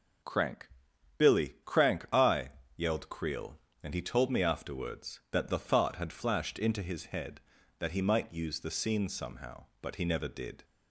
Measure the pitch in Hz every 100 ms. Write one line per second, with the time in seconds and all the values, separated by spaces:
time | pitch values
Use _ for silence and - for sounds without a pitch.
0 | _ _ - 104 76 - - - _ _
1 | _ _ 151 104 69 - - - 143 90
2 | - 123 127 80 65 - - - 82 78
3 | - - 80 64 52 - _ _ 78 85
4 | 85 123 131 120 85 76 - 65 62 53
5 | - - _ 92 - 87 - 127 78 -
6 | 85 - 117 98 - - 113 110 90 82
7 | - 90 71 - _ _ _ _ 82 95
8 | 95 113 - 85 80 - 80 - 110 110
9 | 98 - 64 60 62 - - _ 73 -
10 | 85 80 71 - 60 - _ _ _